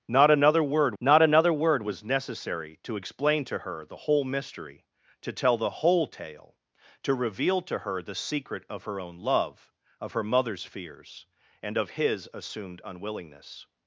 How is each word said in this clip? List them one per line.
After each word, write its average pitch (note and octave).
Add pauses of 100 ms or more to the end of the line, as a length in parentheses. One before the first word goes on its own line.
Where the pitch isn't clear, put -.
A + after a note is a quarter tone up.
Not C3+
another D3+
word C#3+
not D3
another D#3+
word D3+
was G2
necessary G2
to A2+
explain C#3+
to G#2+
her D#2+
the E2
whole D3
mystery, C3 (380)
to -
tell B2
the A2
whole E3
tale, D#2+ (480)
to C#3
reveal B2+
to G#2
her F#2+
the F#2+
secret C3
of G2+
her G2+
own F2
love, G2 (280)
of G#2+
her A2+
mother's A#2
fears, D#2 (360)
and G#2+
of A2
his B2
assumed F#2+
unwillingness. F2+ (180)